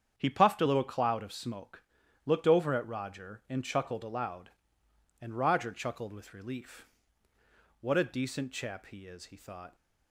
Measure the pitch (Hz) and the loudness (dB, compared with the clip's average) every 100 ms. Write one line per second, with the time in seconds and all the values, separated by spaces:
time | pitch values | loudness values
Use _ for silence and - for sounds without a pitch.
0 | _ _ 135 - 202 - 151 139 131 - | _ _ -4 6 6 6 4 4 2 0
1 | 120 113 104 - 120 104 - - _ _ | 0 0 -6 -8 -8 -8 -12 -20 _ _
2 | _ _ - 160 160 170 156 127 113 110 | _ _ 0 4 8 6 6 0 -2 -6
3 | 98 95 92 107 _ 131 - 139 - 110 | -6 -10 -14 -16 _ -4 0 0 0 -6
4 | 110 120 117 90 92 _ _ _ _ _ | -4 -4 -4 -6 -16 _ _ _ _ _
5 | _ _ 117 113 139 175 117 98 123 - | _ _ -10 0 2 2 0 -6 -6 -6
6 | 110 104 - 101 104 131 113 - - _ | -10 -10 -16 -14 -8 -8 -10 -20 -20 _
7 | _ _ _ _ _ _ _ _ 117 156 | _ _ _ _ _ _ _ _ 2 2
8 | 139 131 127 - 135 - 113 95 - 101 | 2 -2 -4 -4 -6 -6 -8 -8 -14 -16
9 | 92 90 - 98 - 90 90 _ _ _ | -14 -16 -16 -18 -14 -14 -14 _ _ _
10 | _ | _